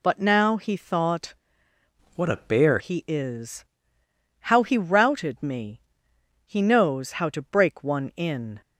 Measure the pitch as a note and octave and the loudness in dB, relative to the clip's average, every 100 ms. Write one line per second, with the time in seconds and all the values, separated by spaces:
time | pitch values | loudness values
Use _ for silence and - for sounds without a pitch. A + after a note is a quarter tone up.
0 | F#3 E3+ G3+ G#3 G#3+ A3 - G3 - F3 | 0 0 2 2 2 -2 -4 -8 -4 -2
1 | E3 E3+ - _ _ _ _ _ _ _ | -2 -2 -8 _ _ _ _ _ _ _
2 | _ - E3 A2 _ A2 D3+ A2 - F3 | _ -6 -4 -4 _ 2 4 2 -2 -8
3 | - D3+ C3+ A#2 A#2 - _ _ _ _ | -4 -6 -6 -8 -12 -16 _ _ _ _
4 | _ _ _ _ - A#3+ A#3+ A#3 E3+ G3 | _ _ _ _ 2 2 2 -2 2 4
5 | B3 C#4+ D3+ B2 D3 B2+ G#2+ A2 _ _ | 4 0 -6 -6 -6 -6 -10 -14 _ _
6 | _ _ _ _ _ G#3 G3+ A#3+ E3+ C3+ | _ _ _ _ _ 0 4 4 4 0
7 | C3 - E3 D3+ C#3 G3+ F3 - C#3 C#3+ | -8 -6 -6 -6 -2 2 2 2 -4 -4
8 | C3+ - E3+ C3+ A2+ G#2 _ | -4 -6 -4 -4 -8 -12 _